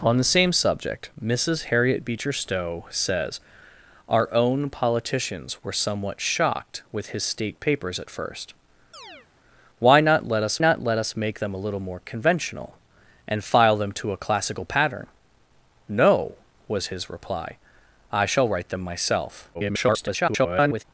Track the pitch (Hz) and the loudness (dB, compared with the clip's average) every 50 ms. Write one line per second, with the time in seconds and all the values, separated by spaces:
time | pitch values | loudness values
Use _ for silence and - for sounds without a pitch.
0 | - 120 117 127 123 - - 180 185 180 170 - - 101 80 - - 60 52 - | 4 4 4 4 4 4 4 4 4 4 2 2 2 2 0 0 -4 -6 -6 -6
1 | - - _ - 110 110 120 120 - 170 160 156 - - 120 120 123 127 123 - | -10 -18 _ -6 -2 -2 -2 0 0 -2 -2 -4 -2 0 2 2 4 2 2 0
2 | - - 117 107 - 143 135 - - - 98 92 87 85 85 85 - - - - | -2 -6 -8 -4 -4 -6 -4 -4 -4 -4 -4 -4 -2 -4 -6 -8 -10 -8 -6 -4
3 | - - 95 87 73 53 - - _ - - - - - - - - - - - | -2 -2 0 -2 -2 -4 -6 -12 _ -20 -20 -20 -20 -20 -20 -20 -20 -20 -20 -20
4 | _ - - 113 113 - - 120 120 123 131 139 143 139 - - 127 117 117 117 | _ 0 2 2 2 2 2 2 2 4 2 0 -2 -4 -2 0 0 2 2 0
5 | - - - 131 - - 101 82 65 65 - - - 98 - - - 110 104 104 | 0 -2 -4 -4 -4 -4 -6 -10 -10 -12 -14 -10 -8 -6 -4 -4 -2 -2 -2 -2
6 | 98 98 - - - - - - 170 139 - - - _ - - - _ - 107 | -4 -6 -6 -6 -4 -4 0 0 0 0 0 -4 -8 _ -14 -16 -14 _ -8 -8
7 | - - - 107 - - - - 110 104 87 _ - 151 143 135 - 90 90 - | -6 -6 -6 -6 -6 -6 -4 -4 -6 -6 -6 _ 0 0 0 0 -2 -8 -8 -8
8 | - - - - 85 - - - - - - _ _ _ _ _ _ _ - 605 | -10 -10 -10 -10 -8 -8 -10 -12 -16 -16 -18 _ _ _ _ _ _ _ -20 -18
9 | 480 403 339 571 - _ _ _ _ _ _ _ _ _ _ _ 117 120 139 151 | -18 -16 -18 -20 -20 _ _ _ _ _ _ _ _ _ _ _ 6 8 8 8
10 | 151 156 156 - - - 113 107 107 107 - - 156 160 160 - 120 117 113 110 | 8 6 2 2 2 0 0 0 0 -2 -2 2 2 2 2 2 0 -2 0 0
11 | 110 - - 110 110 110 107 - 107 104 98 95 98 104 101 98 98 95 90 90 | -2 -4 -4 -4 -4 -4 -2 -4 -6 -4 -4 -4 -4 -4 -4 -4 -6 -6 -10 -10
12 | _ - - 113 110 156 180 151 - - - 78 60 - - _ _ _ _ _ | _ -10 -10 0 2 2 2 2 -2 -8 -8 -10 -12 -12 -16 _ _ _ _ _
13 | _ _ _ _ _ - 107 107 - - - 120 113 110 107 104 104 101 101 - | _ _ _ _ _ -4 -4 -4 -2 4 6 8 8 8 6 4 0 -4 -4 -4
14 | - 107 95 - - - 107 101 - - 107 - 92 - - 139 151 147 107 101 | -4 -4 -4 -4 -2 0 0 0 0 -4 -6 -8 -8 -4 0 0 0 0 -2 -8
15 | - - _ _ _ _ _ _ _ _ _ _ _ _ _ _ _ - 104 107 | -12 -14 _ _ _ _ _ _ _ _ _ _ _ _ _ _ _ -4 2 4
16 | 139 196 185 110 73 - - _ _ _ _ _ _ - 107 98 - - 95 90 | 6 6 6 4 0 -4 -8 _ _ _ _ _ _ -4 -4 -4 -2 -4 -8 -10
17 | - - 85 82 - - 95 85 78 - - _ _ _ _ - _ _ _ _ | -8 -10 -12 -14 -8 -6 -6 -6 -6 -10 -12 _ _ _ _ -20 _ _ _ _
18 | _ _ - 104 101 101 - 139 131 110 98 87 87 - - 92 92 90 87 - | _ _ 0 0 2 2 4 2 2 2 0 -2 -2 -4 -6 -6 -6 -6 -6 -6
19 | - - 113 90 76 - - - - - _ - 101 101 101 - - - 110 - | -2 0 0 0 0 -4 -12 -18 -20 -14 _ -6 -4 -2 -2 2 2 2 2 2
20 | - - 95 - 180 160 - - 131 123 127 139 147 147 127 107 - _ | 0 -4 -2 0 0 0 2 2 2 2 4 2 2 2 2 -2 -4 _